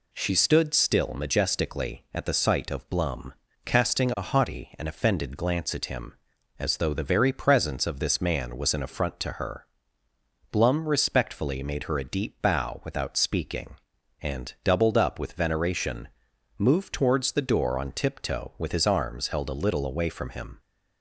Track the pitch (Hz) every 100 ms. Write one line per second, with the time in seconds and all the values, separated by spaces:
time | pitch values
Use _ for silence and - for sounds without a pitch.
0 | _ - - 95 - 156 156 - - 95
1 | 69 64 73 101 95 - 78 71 62 57
2 | _ 85 82 78 - 82 - 71 _ 90
3 | 76 64 67 - _ _ - 123 113 -
4 | 127 120 95 139 127 65 - - 78 -
5 | 113 90 71 69 87 87 - - - 64
6 | 58 - _ _ _ _ 69 - 80 73
7 | 73 92 131 - - 135 - 67 - 69
8 | 76 - 90 78 60 62 69 73 65 -
9 | 87 - - - 58 - _ _ _ _
10 | _ _ _ _ _ 107 117 151 156 147
11 | - 131 - - 73 67 69 73 - 73
12 | 67 95 107 _ 104 78 58 - - 71
13 | 67 - - 95 78 60 - - _ _
14 | _ _ 76 67 64 - - 92 113 110
15 | 82 - 71 - 82 80 85 90 73 58
16 | 57 _ _ _ _ - 104 170 - -
17 | 127 131 131 - 131 104 65 65 69 -
18 | 135 - - 62 - - 80 87 107 92
19 | 58 58 - 76 69 67 98 82 67 71
20 | 85 - 64 60 58 - _ _ _ _